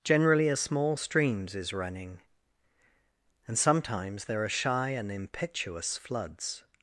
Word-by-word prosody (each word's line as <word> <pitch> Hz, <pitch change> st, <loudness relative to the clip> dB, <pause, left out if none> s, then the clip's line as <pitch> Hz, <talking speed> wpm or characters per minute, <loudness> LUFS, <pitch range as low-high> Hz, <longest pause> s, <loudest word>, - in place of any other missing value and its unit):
Generally 155 Hz, 0 st, +6 dB
a 140 Hz, -, +2 dB
small 145 Hz, +2 st, +1 dB
streams 120 Hz, -, +1 dB
is 95 Hz, -1 st, -5 dB
running; 90 Hz, -1 st, -7 dB, 1.3 s
and 115 Hz, +1 st, 0 dB
sometimes 100 Hz, -, +2 dB
there 110 Hz, -2 st, -2 dB
are 110 Hz, -, -1 dB
shy 130 Hz, 0 st, +1 dB
and 115 Hz, -6 st, -4 dB
impetuous 95 Hz, -, -4 dB
floods. -, -, -6 dB
115 Hz, 125 wpm, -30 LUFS, 95-150 Hz, 1.3 s, Generally